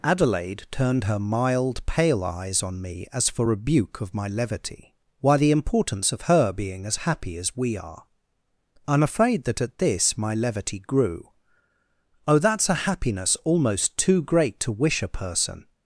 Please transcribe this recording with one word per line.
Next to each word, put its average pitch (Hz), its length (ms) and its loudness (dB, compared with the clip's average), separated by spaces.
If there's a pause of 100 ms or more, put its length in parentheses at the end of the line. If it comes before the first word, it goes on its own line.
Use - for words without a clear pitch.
Adelaide 104 680 0
turned 127 320 0
her 104 160 0
mild 127 680 0
pale 151 380 2
eyes 92 400 -2
on 92 180 -6
me 90 320 -10
as 123 160 0
for - 160 0
rebuke 113 580 2
of 98 140 -8
my 101 120 -4
levity. 107 680 -6 (240)
"Why 143 180 4
the 147 140 6
importance 147 640 0
of 120 100 -10
her 139 300 4
being 95 320 -8
as 107 120 -4
happy 95 400 -4
as 90 200 -6
we 120 200 -2
are!" 82 300 -14 (800)
I'm 147 160 4
afraid 220 420 2
that 120 160 -2
at - 200 -4
this 120 400 0
my 107 160 -2
levity 110 440 -2
grew. 104 520 0 (1000)
"Oh 151 100 6
that's 214 300 2
a 185 60 2
happiness 104 720 -2
almost 143 520 2
too 185 260 4
great 151 380 0
to 113 120 -2
wish 131 300 0
a 98 60 -4
person!" 87 580 -6 (180)